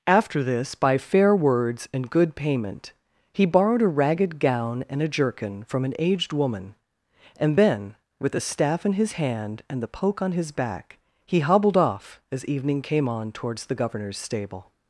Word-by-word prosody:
After 180 -6 +4
this, 130 0 -2
by 135 -1 +3
fair 195 +9 +5
words 120 -8 +1
and 130 -2 -4
good 165 -2 +3
payment, 135 -10 -4 0.4
he 200 0 +4
borrowed 195 +7 +4
a 220 - +5
ragged 160 +1 +1
gown 125 -3 0
and 140 +2 -4
a 160 - +1
jerkin 120 -9 -3
from 130 +3 -3
an 135 - -3
aged 175 0 0
woman, 110 -9 -3 0.6
and 150 0 +1
then, 110 - +3 0.2
with 140 0 -2
a - - -1
staff 165 +3 -1
in 205 - +2
his 215 +2 0
hand 110 -8 -4
and 130 -4 -6
the - - -3
poke 195 - -3
on 190 -1 -1
his 170 -3 -3
back, 130 -6 -6 0.3
he 175 -2 +2
hobbled 200 +5 +4
off 115 - 0
as 130 -1 -6
evening 140 0 -2
came 150 -1 0
on 110 -2 -5
towards 115 0 -7
the 135 - -4
Governor's 110 -5 -5
stable. 100 -4 -8
140 Hz, 180 wpm, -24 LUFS, 120-170 Hz, 0.6 s, fair